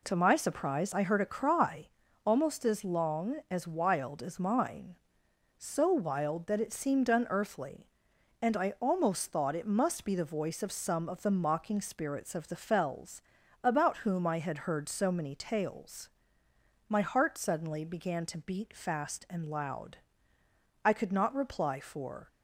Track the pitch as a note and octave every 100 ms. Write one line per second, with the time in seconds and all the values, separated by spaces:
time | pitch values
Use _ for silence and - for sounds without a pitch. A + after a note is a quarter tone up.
0 | - F3+ F#3+ D4+ - - D#3 C#3 G#3 G3
1 | F#3 G#3 G3 - C#4+ E4+ G3 C#3+ - _
2 | _ _ - A#3+ D#4 - A#3 G#3+ G3 E3+
3 | D#3+ D#3 G3 D4 - F#3 - D#3+ F3+ E3+
4 | B2+ C#3+ B2 - F#3 A#3+ D#3+ - C2 -
5 | _ _ _ _ _ _ - - E4 E4+
6 | D#3+ C#3 D3 E3 E3+ G#3 G#3+ - C4+ C4+
7 | A#3+ A#3 A#3+ G3 G#3 - B2 - - _
8 | _ _ _ _ A#3 G#3+ F#3+ - B3 F#4
9 | B3+ E3+ - E3+ C#3 D#3+ G#3+ G#3 D#4+ -
10 | - F#3 D3+ D3+ D#3 - G3+ - - E3+
11 | E3 F3+ G#3 F#3+ D#3+ D#3+ - G#3 - -
12 | D3+ C#3+ - F3 - F3 - G#3 D3+ -
13 | - - _ _ _ _ B3 B3 E4 -
14 | G#3+ F3+ F3 E3 E3 D3 - E3 D3 -
15 | F#3+ F3+ D3 C#3 - A3 F3 - - -
16 | - _ _ _ _ _ _ _ _ G#3
17 | G3+ B3+ D#4 - - D#3+ E3 D#3 D#3+ E3+
18 | F#3 E3+ E3 E3 - F#3 A3 - - D#3
19 | D3 - - F3 D#3 D3+ C#3+ C3 - -
20 | _ _ _ _ _ _ _ _ G#3+ G#3+
21 | G3+ G3 A3 C4+ C4+ - D3+ C3+ - D3+
22 | B2+ B2+ - _